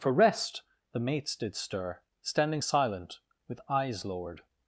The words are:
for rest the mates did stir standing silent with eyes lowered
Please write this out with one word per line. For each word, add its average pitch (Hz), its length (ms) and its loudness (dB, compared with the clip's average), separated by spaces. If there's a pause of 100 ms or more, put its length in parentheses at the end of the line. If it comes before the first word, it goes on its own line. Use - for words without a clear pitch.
for 135 100 2
rest - 520 4 (300)
the 123 60 -2
mates 139 360 -2
did 107 200 -6
stir 92 460 -6 (220)
standing 151 400 0
silent 110 580 0 (300)
with 120 180 -8
eyes 135 380 -2
lowered 87 380 -6 (240)